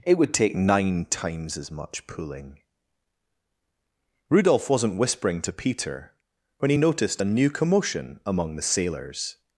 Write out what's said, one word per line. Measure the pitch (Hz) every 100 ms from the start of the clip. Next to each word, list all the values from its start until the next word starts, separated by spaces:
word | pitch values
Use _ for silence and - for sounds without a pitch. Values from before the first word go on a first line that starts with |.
"It | - 180
would | 147
take | - 107
nine | 92 95 98 95 87
times | 85 - 87 82 80 80
as | 71
much | 76 73 - -
pulling" | - 78 69 69 71 _ _ _ _ _ _ _ _ _ _ _ _ _ _ _ _ _
Rudolf | 180 185 127 -
wasn't | 131 113 95
whispering | 123 - 98 85
to | -
Peter, | - 131 127 78 67 - _ _ _ _ _
when | 139
he |
noticed | 143 160 156 107 -
a |
new | 98 110 139
commotion | - 160 196 - 85 64 -
among | 101 90 82
the | 76
sailors. | - - 90 73 67 64 - - _